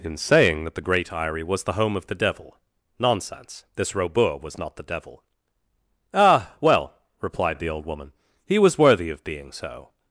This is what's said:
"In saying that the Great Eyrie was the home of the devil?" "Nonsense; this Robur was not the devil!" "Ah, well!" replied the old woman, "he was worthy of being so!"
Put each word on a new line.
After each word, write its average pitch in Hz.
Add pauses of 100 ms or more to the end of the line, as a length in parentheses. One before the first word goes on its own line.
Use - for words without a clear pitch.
"In 80
saying 90
that 80
the -
Great 90
Eyrie 80
was 92
the 98
home 107
of 92
the 104
devil?" - (400)
"Nonsense; - (100)
this -
Robur 87
was 76
not 82
the -
devil!" - (880)
"Ah, 185
well!" 117 (260)
replied 82
the 85
old 78
woman, 73 (300)
"he 196
was 196
worthy 107
of 73
being 71
so!" 67 (180)